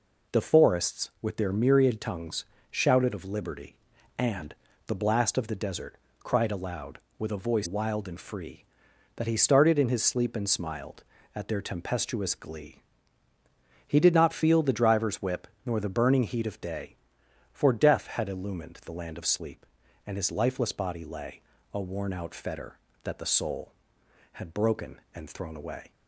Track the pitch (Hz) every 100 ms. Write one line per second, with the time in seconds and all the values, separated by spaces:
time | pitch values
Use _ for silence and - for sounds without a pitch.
0 | _ _ _ 113 - 156 143 90 - -
1 | - _ 107 - 98 101 123 139 131 110
2 | - 87 82 - - _ _ - 147 131
3 | 123 104 92 104 85 71 69 _ _ _
4 | _ - 120 95 76 - _ _ - 95
5 | 104 117 117 - 110 104 101 92 65 _
6 | _ _ - 120 113 101 92 85 71 -
7 | _ _ 107 101 117 113 90 101 110 107
8 | 92 85 - 101 78 - _ _ _ _
9 | _ - 113 110 - 139 156 151 123 123
10 | - 123 120 113 101 - 82 76 69 -
11 | _ _ _ 107 101 104 - 90 - 123
12 | - 110 95 - - 78 78 - _ _
13 | _ _ _ _ _ _ _ _ _ 147
14 | 175 165 160 - 160 165 143 117 113 110
15 | 107 - 95 90 - _ 123 113 98 95
16 | 123 135 113 120 110 - 87 78 71 _
17 | _ _ _ _ _ - 143 117 147 135
18 | - - 101 95 101 92 78 82 - 85
19 | 85 80 82 - 80 64 _ _ _ _
20 | - 101 - 85 123 127 117 - 92 85
21 | 76 78 71 - _ _ _ 104 92 98
22 | 98 92 82 - 92 78 58 - _ _
23 | - - - - 80 69 - _ _ _
24 | _ _ _ - 87 104 110 110 71 -
25 | _ - 76 - 82 78 80 73 - _